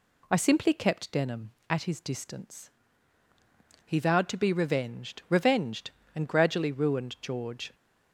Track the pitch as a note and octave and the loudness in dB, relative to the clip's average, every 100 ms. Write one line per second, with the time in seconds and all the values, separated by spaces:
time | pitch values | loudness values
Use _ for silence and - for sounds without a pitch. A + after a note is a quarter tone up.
0 | _ _ _ F#3 - D4+ - D#4 G3 - | _ _ _ 2 4 4 4 2 0 -2
1 | - D3 C3 A#2 A2 _ _ D#3+ - D#3 | -4 -4 -2 -6 -10 _ _ -2 -2 -6
2 | - C3+ - - - - - _ _ _ | -6 -8 -8 -14 -14 -20 -20 _ _ _
3 | _ _ _ _ _ _ _ - _ D#3+ | _ _ _ _ _ _ _ -20 _ 0
4 | E3 E3+ F#3+ G3 G3+ F3 D#3+ C#3+ A#2+ B2 | 4 2 2 -2 0 0 0 0 -2 -10
5 | B2 - _ F3 B3+ C4 B2+ A2 - _ | -12 -16 _ 4 4 2 -2 -8 -12 _
6 | _ D#3 D3+ D#3 E3 F3 D3+ C3+ D3+ C3+ | _ -6 0 4 4 2 -2 0 0 0
7 | B2 - - B2 A#2 B2 - _ _ _ | -4 -12 -8 -6 -6 -10 -14 _ _ _
8 | _ | _